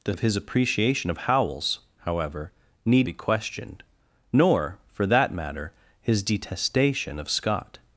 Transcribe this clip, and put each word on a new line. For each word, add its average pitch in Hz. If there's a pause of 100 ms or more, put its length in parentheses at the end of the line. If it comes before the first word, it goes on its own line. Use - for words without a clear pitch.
The 101
of 95
his 107
appreciation 120
of 80
Howells, 95 (180)
however, 80 (320)
need 123
be 87
questioned, - (480)
nor, 110 (120)
for -
that 123
matter, 73 (280)
his 107
detestation 107
of 73
Scott. - (180)